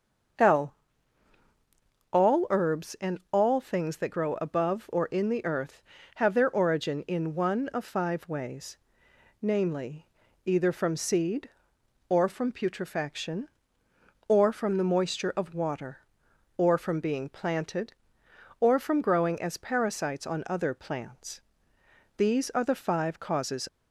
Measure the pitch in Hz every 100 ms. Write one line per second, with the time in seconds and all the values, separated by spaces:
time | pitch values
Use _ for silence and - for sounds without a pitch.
0 | _ _ _ - 220 147 147 _ _ _
1 | _ _ _ _ _ _ _ _ _ _
2 | _ 180 196 302 349 196 165 160 - -
3 | 185 180 _ 202 220 262 - 185 160 160
4 | 170 - 156 - 160 170 170 202 - 175
5 | 165 185 208 233 175 147 139 - _ -
6 | - - 214 208 262 214 175 160 160 143
7 | - 175 160 156 180 208 277 240 - 196
8 | 175 170 - 151 127 135 - - _ _
9 | _ _ _ _ 208 208 180 147 127 151
10 | _ _ _ _ - 180 180 165 175 160
11 | - 180 165 240 - _ _ _ _ _
12 | _ 175 185 - 247 - 196 - 180 170
13 | 147 - - 170 294 _ _ _ _ _
14 | _ _ - 214 208 220 208 190 185 180
15 | 180 - 190 - 170 170 160 143 135 -
16 | _ _ _ _ _ - 175 170 - 160
17 | 156 139 135 - 175 165 160 180 226 _
18 | _ _ _ - - - 233 262 - 302
19 | 247 175 170 170 175 - - 254 220 -
20 | 151 139 151 160 - 180 165 127 - 139
21 | 117 127 - - _ _ _ _ _ _
22 | _ - 208 247 262 - 247 254 - 170
23 | 160 - - 156 131 131 - _ _